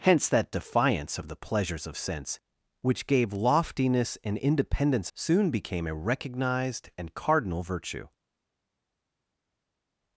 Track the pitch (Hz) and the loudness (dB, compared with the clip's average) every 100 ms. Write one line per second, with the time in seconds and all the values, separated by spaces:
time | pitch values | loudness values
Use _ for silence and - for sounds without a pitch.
0 | - 170 - 120 104 92 - 117 135 87 | 6 4 4 2 2 -6 -2 2 2 0
1 | 73 - 73 78 - 107 92 82 80 76 | -4 -8 -8 -12 -4 -2 0 -4 -8 -8
2 | - 78 67 - _ _ _ _ 127 127 | -6 -6 -6 -12 _ _ _ _ -2 -2
3 | - 135 113 98 117 151 160 - 131 127 | 2 2 2 2 4 4 2 0 2 2
4 | 117 - 107 101 139 151 - - 143 123 | 0 -4 -4 0 2 2 0 2 2 2
5 | 90 - - 180 190 110 - 87 82 78 | -2 -8 2 2 4 0 -2 -4 -2 -4
6 | 87 127 131 123 127 127 131 120 - - | -4 -4 -4 -4 -2 0 -2 -6 -14 -12
7 | 85 - - 156 104 85 90 87 - 64 | -10 -6 0 2 2 -4 -2 -6 -6 -10
8 | - _ _ _ _ _ _ _ _ _ | -12 _ _ _ _ _ _ _ _ _
9 | _ _ _ _ _ _ _ _ _ _ | _ _ _ _ _ _ _ _ _ _
10 | _ | _